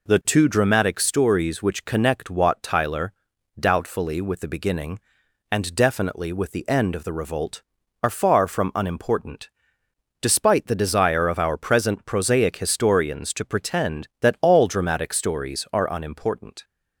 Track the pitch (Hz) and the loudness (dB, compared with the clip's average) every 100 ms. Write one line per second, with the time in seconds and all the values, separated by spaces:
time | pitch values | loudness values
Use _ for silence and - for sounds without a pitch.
0 | - 104 - 151 151 107 101 110 101 90 | 4 2 4 4 4 4 4 4 2 0
1 | - 143 123 98 82 80 101 - - 110 | -2 2 4 4 2 0 -2 -2 -4 0
2 | 120 127 - 90 87 - - 82 78 78 | 2 0 -4 2 2 2 -2 -2 0 -4
3 | 92 _ _ _ _ - 98 90 87 - | -6 _ _ _ _ -2 2 2 0 -6
4 | 82 78 98 87 78 80 95 85 76 95 | -4 -4 -4 -6 -8 -4 -4 -4 -6 -12
5 | _ _ _ _ _ 104 92 85 123 - | _ _ _ _ _ -4 -4 2 2 2
6 | 95 - 85 92 95 90 - 135 101 85 | -4 -4 -6 -4 -4 -6 -2 0 0 -4
7 | 82 80 76 80 80 - _ _ _ _ | -6 -8 -6 -6 -6 -8 _ _ _ _
8 | 120 - 196 131 95 - 95 - 95 87 | -4 0 4 4 4 0 -2 -2 -4 -4
9 | - 113 87 71 - _ _ _ _ _ | -2 -2 -4 -14 -18 _ _ _ _ _
10 | _ _ 120 - 214 185 - 104 98 98 | _ _ -2 2 2 2 0 -2 0 2
11 | 92 82 85 85 82 76 - 117 110 101 | 2 2 0 0 -2 -2 2 2 2 -4
12 | - 104 92 127 101 - 90 - 113 95 | -4 -2 0 2 0 -2 -6 0 2 2
13 | 76 71 76 - - 104 - 175 117 76 | 0 -6 -8 -10 -6 -6 -4 -4 -2 -6
14 | - _ 120 - 165 180 110 101 87 80 | -10 _ 0 2 4 4 4 0 -2 -2
15 | 76 - 98 78 67 67 - 104 92 85 | -4 -4 -4 -4 -6 -8 -4 -2 -2 -4
16 | 78 78 113 107 - - _ _ _ _ | -8 -6 -6 -6 -12 -20 _ _ _ _